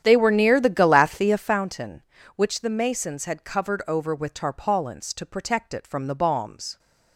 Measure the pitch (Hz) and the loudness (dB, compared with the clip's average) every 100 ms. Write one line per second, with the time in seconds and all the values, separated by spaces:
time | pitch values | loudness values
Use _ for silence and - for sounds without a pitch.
0 | 220 240 220 214 220 269 247 185 175 147 | 6 6 6 4 4 4 2 4 6 8
1 | 151 - 202 208 - 208 190 - 113 76 | 6 2 0 0 -2 -4 -4 -10 -12 -14
2 | _ _ - - 208 - 233 220 247 240 | _ _ -20 -4 -4 -2 -6 -2 -4 -4
3 | 175 143 - 160 - 202 190 202 - 160 | -8 -8 -8 -10 -6 -6 -4 -6 -2 -4
4 | 156 147 147 - 151 - - 196 135 - | -4 -6 -6 -6 -8 -4 -2 -2 -2 -10
5 | - - 175 190 - 226 _ 123 _ 143 | -12 -12 -10 -10 -4 -4 _ -12 _ -8
6 | 135 139 170 139 110 95 - - _ _ | -6 -2 0 0 -6 -12 -16 -16 _ _
7 | _ | _